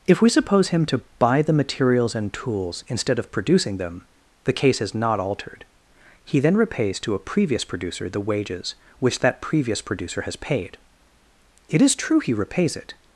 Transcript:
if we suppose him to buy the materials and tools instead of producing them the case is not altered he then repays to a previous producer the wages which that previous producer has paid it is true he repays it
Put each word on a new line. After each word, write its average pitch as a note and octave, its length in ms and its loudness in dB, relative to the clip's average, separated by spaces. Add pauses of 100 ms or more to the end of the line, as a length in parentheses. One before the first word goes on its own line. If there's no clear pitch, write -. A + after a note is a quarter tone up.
if F3+ 140 6
we A3+ 80 8
suppose G3+ 400 2
him E3 180 2
to B2+ 140 -2 (180)
buy B2+ 220 4
the D#3 120 2
materials B2 600 2
and G#2+ 180 -4
tools F#2+ 540 -6
instead B2 320 -2
of - 120 -8
producing A2+ 460 0
them F2 300 -8 (380)
the C3+ 80 0
case - 280 2
is G#2 140 -6
not A2 240 0
altered - 440 -6 (640)
he - 140 0
then D#3+ 180 4
repays A#2 440 0
to A2 120 -2
a F#2 60 -2
previous E3 440 -2
producer F#2 460 -8
the G#2 160 -6
wages G2+ 480 -4 (240)
which B2+ 220 0
that - 220 2
previous A#2+ 380 -2
producer F#2 420 -6
has - 140 -8
paid - 440 -6 (920)
it D#3+ 140 4
is C#4 100 4
true - 260 0
he C#3+ 140 -2
repays A2+ 420 -2
it - 200 -16 (200)